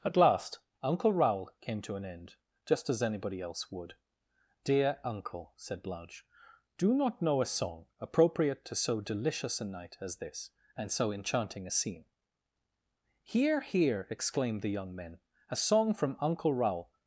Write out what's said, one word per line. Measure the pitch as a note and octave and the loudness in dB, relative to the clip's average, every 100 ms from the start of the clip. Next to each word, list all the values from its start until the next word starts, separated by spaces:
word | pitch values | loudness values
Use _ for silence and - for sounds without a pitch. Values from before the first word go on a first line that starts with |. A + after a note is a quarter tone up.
At | - F3+ | 2 8
last | E3 F#2+ - - _ _ | 8 6 -2 -14 _ _
Uncle | C3+ F3+ A3 | -2 2 2
Raoul | F#3 C3 G2+ F#2+ _ | 4 4 2 -4 _
came | - G#2+ | -6 -6
to | G2 | -4
an | G2 | -6
end, | G2 E2+ E2+ - _ _ | -6 -10 -14 -20 _ _
just | - - - | 0 0 2
as | A2+ | 0
anybody | A2+ G#2+ G2 F#2+ | 0 -2 -4 -4
else | F2 E2+ - | -6 -8 -8
would. | F#2 E2+ - _ _ _ _ _ _ | -8 -10 -16 _ _ _ _ _ _
Dear | - C#3 C#3 - | 2 4 2 0
uncle," | - G#2 - F2 E2 | -6 -6 -8 -10 -12
said | _ - F#2 | _ -10 -8
Blanche,' | G2 E2+ E2+ - _ _ - - _ - | -6 -8 -10 -20 _ _ -20 -20 _ 0
do | F#3+ | 2
not | C4 C4 - | 4 0 0
know | D#3+ C#3 | 2 2
a | B2 | 2
song | - F#2+ E2 - _ | 0 -4 -6 -18 _
appropriate | - - E3+ E3+ D3+ C3+ - | -2 4 4 4 0 0 -6
to | A2 | -4
so | - A2+ | 0 -2
delicious | G2+ G#2 C3+ - B2+ - | -2 -2 -2 -4 -6 -6
a | G#2 | -6
night | F#2 E2+ - | -8 -12 -10
as | F#2+ - | -10 -8
this, | E2 - - _ _ - | -10 -12 -16 _ _ -10
and | G#2 | -6
so | - A2+ | -2 -2
enchanting | G2+ G2 B2+ G#2 G#2 F#2 | -2 -2 -2 -2 -8 -4
a | |
scene?"" | - A2+ E2 - _ _ _ _ _ _ _ _ _ _ _ | -2 -2 -8 -16 _ _ _ _ _ _ _ _ _ _ _
Hear! | - A3+ D4 D4+ | -2 2 2 2
hear!" | - F#3 D3+ G#2 F#2 | 0 2 4 2 -4
exclaimed | A2 - - B2 G#2+ | -6 -2 0 0 -2
the | G#2 | -2
young | G2+ F#2+ | -4 -6
men, | F2+ E2+ E2+ _ _ _ | -10 -12 -14 _ _ _
"a | B2+ | -2
song | - G#3+ A3 | 2 4 4
from | G#3+ C#3+ - | 0 -2 0
Uncle | D3+ E3 D#3+ | -2 0 0
Raoul | B2+ A2+ F2 - _ | 2 0 0 -8 _